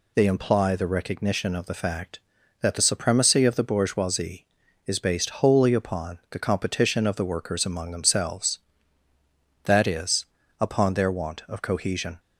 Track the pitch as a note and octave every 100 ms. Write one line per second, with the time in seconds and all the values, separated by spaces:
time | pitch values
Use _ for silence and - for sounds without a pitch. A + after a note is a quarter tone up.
0 | _ - G2+ F#2+ - G#2 F#2+ F#2 F2+ F#2
1 | - F#2+ G#2 - G2 F2+ E2+ F#2 F2+ E2
2 | F2 - _ _ _ _ G#2 - - G2+
3 | - A#2+ B2+ C#3 B2+ A#2 A2+ G#2 F#2+ -
4 | F#2 F2+ F2 F2+ _ _ _ _ - F#2+
5 | F#2+ F2 - - C3+ C3+ B2+ A#2+ - F2+
6 | E2+ F2 _ - - G2+ G2 - A#2 A#2+
7 | G#2+ F#2+ F#2 E2+ - F2 G2 F2 E2 F2
8 | - - E2 F2+ - - _ _ _ _
9 | _ _ _ _ _ _ - G#2 G#2 E2
10 | F2 - - _ _ _ G#2+ - G2 F#2+
11 | F#2+ F#2 D#2+ D#2 - F#2+ - F#2 G2 F#2
12 | F2 E2 _